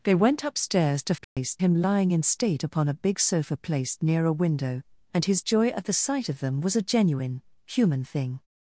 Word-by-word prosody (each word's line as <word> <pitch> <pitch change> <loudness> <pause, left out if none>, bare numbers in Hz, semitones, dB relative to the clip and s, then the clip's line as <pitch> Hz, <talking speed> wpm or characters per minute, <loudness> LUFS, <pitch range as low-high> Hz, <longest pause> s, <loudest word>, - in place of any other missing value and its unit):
They 195 -2 +4
went 240 - +3
upstairs 165 - 0
to 185 - -1
placed 130 +4 -6
him 175 -2 +3
lying 190 -1 +2
in 165 -2 +2
state 170 - +1
upon 155 -1 -1
a 145 - 0
big 195 +6 -2
sofa 155 -5 +2
placed 140 -1 -4
near 165 +1 +2
a 165 - +3
window, 145 -6 -1 0.3
and 175 -3 +1
his 195 -2 +2
joy 225 +1 +3
at 205 -6 -7
the 205 - -1
sight 275 - +1
of 140 -2 -5
them 135 0 -3
was 190 +7 0
a 225 - +2
genuine, 135 - 0 0.2
human 170 - +1
thing. 130 -2 -5
170 Hz, 210 wpm, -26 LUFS, 140-200 Hz, 0.3 s, They